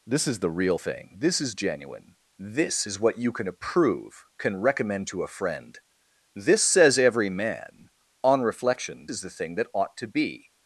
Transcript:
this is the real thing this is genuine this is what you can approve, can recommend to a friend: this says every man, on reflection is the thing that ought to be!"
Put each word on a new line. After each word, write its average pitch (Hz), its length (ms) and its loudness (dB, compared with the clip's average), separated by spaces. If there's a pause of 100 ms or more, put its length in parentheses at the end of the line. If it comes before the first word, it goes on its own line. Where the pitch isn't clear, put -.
this 139 220 0
is 120 120 -2
the 90 100 0
real 87 300 2
thing 76 420 -8
this 160 220 0
is 127 120 -4
genuine 71 640 -8 (220)
this 107 500 -2
is 98 140 -8
what 110 160 2
you 120 160 -2
can 101 160 -4
approve, 90 760 0 (140)
can 101 240 -2
recommend 104 460 0
to 87 160 -6
a 73 40 -4
friend: 76 500 -6 (560)
this 139 300 2
says 151 340 6
every 117 320 4
man, - 600 -6 (340)
on 131 200 6
reflection - 680 -2
is 113 140 -10
the 90 80 -12
thing 85 240 -8
that 107 180 -2
ought 98 240 -2
to 120 120 -10
be!" 107 420 -4 (160)